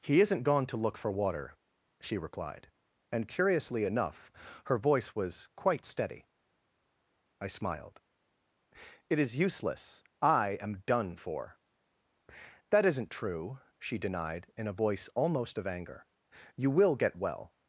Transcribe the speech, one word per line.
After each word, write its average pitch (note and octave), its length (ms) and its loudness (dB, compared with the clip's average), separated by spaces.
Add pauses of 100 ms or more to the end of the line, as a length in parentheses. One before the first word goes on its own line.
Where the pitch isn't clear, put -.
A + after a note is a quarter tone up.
"He D3 180 4
isn't G3 240 4
gone C#3+ 240 2
to B2 100 -6
look A2 200 0
for G#2+ 140 -4
water," F#2+ 440 -2 (460)
she - 160 -4
replied; D#2+ 520 -8 (420)
and, A2+ 160 -2
curiously E3 580 2
enough, G2 460 -2 (340)
her B2 140 2
voice C3 360 2
was F#2 400 -4
quite F3+ 300 0
steady. - 400 -6 (1120)
I G2+ 80 -6
smiled. E2+ 520 -6 (1080)
"It D#3 100 2
is B2 160 0
useless. C3+ 680 -2 (200)
I A#2 400 4
am G2+ 260 -8
done G#2 300 0
for!" D2 400 -8 (1120)
"That G#3 140 6
isn't C3 260 2
true," G2 480 -4 (200)
she - 200 -6
denied, F2 560 -4
in A2 120 -4
a G#2 40 -4
voice G#2 440 0
almost C3 420 0
of F#2+ 100 -4
anger. F2 380 -8 (500)
"You C3+ 140 2
will E3 260 6
get A2 200 2
well. F2 360 -4 (160)